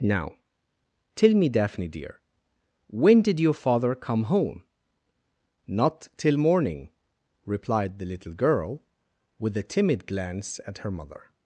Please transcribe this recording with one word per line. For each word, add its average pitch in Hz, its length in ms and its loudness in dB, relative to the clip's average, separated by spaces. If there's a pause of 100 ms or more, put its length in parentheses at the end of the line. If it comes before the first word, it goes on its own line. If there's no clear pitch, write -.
"Now, 98 300 0 (800)
tell 220 200 6
me, 190 120 4
Daphne, 104 400 0
dear, 78 320 -12 (680)
when 196 340 6
did 202 180 0
your 160 140 4
father 123 400 0
come 117 300 -2
home?" 110 400 -2 (1040)
"Not 113 400 -2 (100)
till 147 200 2
morning," 147 520 0 (560)
replied 101 540 -2
the 95 60 -8
little 90 280 -10
girl, 117 480 -2 (580)
with 110 160 -4
a 104 80 -2
timid 175 440 0
glance 95 580 -6
at - 140 -12
her 104 120 -6
mother. 78 400 -12 (140)